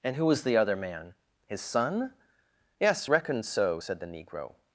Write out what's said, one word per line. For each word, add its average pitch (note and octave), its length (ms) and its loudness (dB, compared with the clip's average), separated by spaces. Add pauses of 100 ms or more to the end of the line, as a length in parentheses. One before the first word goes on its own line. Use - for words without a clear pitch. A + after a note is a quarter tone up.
"And C3 120 -2
who D#3+ 100 0
was D#3 180 4
the B2 140 4
other G#2 180 4
man? F2 380 -8 (320)
His G2+ 160 -8
son?" F#3 520 -2 (680)
"Yes, G3 320 2
reckon D3 340 2
so," F2+ 380 0
said E2+ 220 -6
the F2 60 -8
negro. D#2+ 500 -12 (200)